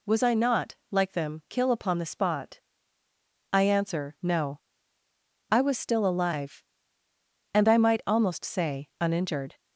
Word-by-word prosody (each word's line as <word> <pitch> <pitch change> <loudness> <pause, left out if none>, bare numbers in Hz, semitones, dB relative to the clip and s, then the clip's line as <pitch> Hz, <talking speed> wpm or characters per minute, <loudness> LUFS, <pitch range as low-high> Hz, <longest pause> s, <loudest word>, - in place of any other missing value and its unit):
Was 220 +2 +2
I 245 -1 +4
not, 235 +1 +1
like 195 -1 +1
them, 155 -2 -4
kill 255 0 +1
upon 190 -7 -1
the 170 - -3
spot! 155 - -3 0.9
I 195 0 +5
answer, 195 -8 0
no. 155 -5 -1 0.9
I 225 +3 +6
was 275 -1 +1
still 225 -2 0
alive; 175 -6 -2 0.9
and 210 +1 +5
I 225 +1 +7
might 225 -1 +4
almost 210 -5 +1
say 145 -5 -3
uninjured. 165 -5 -2
190 Hz, 135 wpm, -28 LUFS, 160-225 Hz, 0.9 s, I